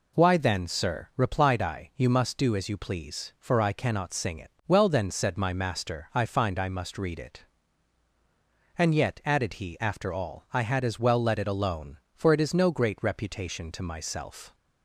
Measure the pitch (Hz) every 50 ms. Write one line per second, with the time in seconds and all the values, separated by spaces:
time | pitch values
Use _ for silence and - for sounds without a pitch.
0 | _ _ _ 156 165 180 180 170 135 123 104 92 90 85 - - - 92 80 -
1 | - _ _ - 127 - - - 147 139 123 110 101 82 76 - - - _ -
2 | 127 123 123 127 123 - - - 143 123 107 98 - - 104 - - - 101 85
3 | 76 73 - - - - _ _ _ - 131 113 107 101 101 - - 123 110 101
4 | 92 - - - - 95 82 - - - _ _ _ - 175 202 214 202 147 120
5 | 101 92 - - - 101 85 101 101 92 90 92 95 92 90 - - - 87 76
6 | - _ _ 127 117 - - 135 120 104 90 92 95 92 95 92 87 - - -
7 | 98 90 82 71 62 60 - - - _ _ _ _ _ _ _ _ _ _ _
8 | _ _ _ _ _ _ _ _ _ _ _ _ _ _ _ - 175 165 156 151
9 | 131 98 - - - 151 147 143 123 92 - - 101 87 82 - 113 107 95 -
10 | - 95 82 92 90 80 - - _ _ - 127 117 104 135 131 127 120 107 -
11 | 117 123 120 120 117 117 110 101 101 104 98 98 101 95 85 78 76 71 - _
12 | _ _ _ _ - 160 156 147 156 143 - 175 185 185 147 - 120 110 98 -
13 | - 107 95 - 110 95 - - 92 82 - - 85 80 - - 92 87 80 78
14 | - - - 85 69 - - - - - _ _ _ _ _ _